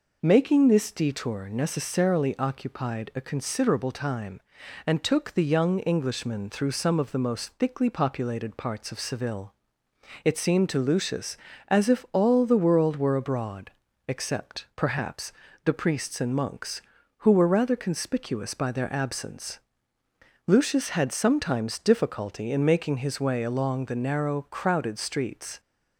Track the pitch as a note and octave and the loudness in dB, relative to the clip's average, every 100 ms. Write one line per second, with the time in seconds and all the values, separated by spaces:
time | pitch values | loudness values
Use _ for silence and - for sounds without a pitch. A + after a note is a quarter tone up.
0 | _ _ D#3+ A3 C#4 C#4+ C#4 G#3 - - | _ _ 6 6 6 4 6 6 2 -2
1 | D3+ C#3 C3 G#2 G2 A2 D#3 - - - | -2 -2 -6 -6 -6 -4 -4 -4 -4 0
2 | F#3 F3 C3+ - C3+ - C3 - B2 A2+ | 2 2 0 0 -4 -4 -10 -6 -6 -4
3 | A2 C3 - C#3+ - - B3+ C3+ C3 - | -6 -10 -6 -6 -4 0 2 2 -2 -4
4 | C#3+ A#2+ G2+ F#2 _ - - - - D#3+ | -4 -4 -8 -12 _ -20 -18 -8 -2 -2
5 | - D4 - - D3+ D#3+ E3+ F#3+ - E3+ | 2 0 0 -2 2 2 2 0 0 0
6 | C3 - A#2+ G#2+ G2+ - C#3 - E3+ E3 | 0 -4 -6 -6 -8 -4 -4 0 0 0
7 | C#3 C3+ B2 A2+ - _ B3+ - B3 - | 0 -2 -2 -4 -8 _ -4 0 -2 0
8 | C#3 - A#2+ A#2 A2 - B2+ G#2+ - A2 | -2 0 -4 -4 -6 -6 -6 -6 -10 -10
9 | - B2 B2 G2+ G2 _ _ _ _ _ | -8 -4 -4 -4 -10 _ _ _ _ _
10 | - - D#3 D3+ - F3+ F#3+ C#3+ B2+ F#3 | -20 -2 0 0 2 4 4 2 2 0
11 | - - - - - - _ G3+ G#3 B3 | 0 -6 -8 -14 -18 -20 _ 4 4 2
12 | - F#3+ A3 B3 A#3+ A#3 E3+ E3 D#3 D3 | 2 2 4 4 4 4 6 6 4 2
13 | C#3 C3+ B2+ B2+ A2 G2 F2+ _ _ _ | 0 0 0 -4 -4 -10 -16 _ _ _
14 | - B2+ - A#2+ - - - - - C#3 | -8 -6 -4 -6 -6 -16 -14 -4 -2 -2
15 | A2+ - - _ - _ - D3+ F3+ C#3+ | -6 -10 -14 _ -20 _ -2 0 0 0
16 | - - B2 C3+ C3 - - - _ _ | -4 -4 -2 -2 -4 -6 -12 -12 _ _
17 | _ _ G#3+ G3 F3 G3 B3 B3 F#3+ E3 | _ _ 4 6 6 4 2 0 -2 -4
18 | - B3+ - A2+ - - C3 B2 B2+ C#3 | -4 -4 -4 -6 -6 -4 -4 -2 -4 -2
19 | C3 - - - - - _ _ _ _ | -4 -6 -10 -12 -14 -14 _ _ _ _
20 | _ _ _ _ - G#3+ D4 C#4 - - | _ _ _ _ 4 4 6 -2 -2 -2
21 | C3+ - A3 D4 - A#2+ A2+ - - C3+ | 0 2 2 2 0 -2 -2 -2 2 4
22 | C#3+ - G2+ - A2 C#3 D3 E3+ D#3 C3+ | 2 -4 -8 -6 -4 0 2 2 0 -4
23 | C#3 - C3+ B2 A#2 B2+ C3+ C3 B2+ A#2+ | -4 -2 -2 -2 -2 -2 -2 -2 -4 -4
24 | C3 D3 D3 C#3+ - - F#3 F3 A#2 G#2+ | -2 -2 -2 -4 -6 -4 0 0 -2 -6
25 | - D3 B2 - - - _ _ _ | -6 -4 -4 -8 -14 -16 _ _ _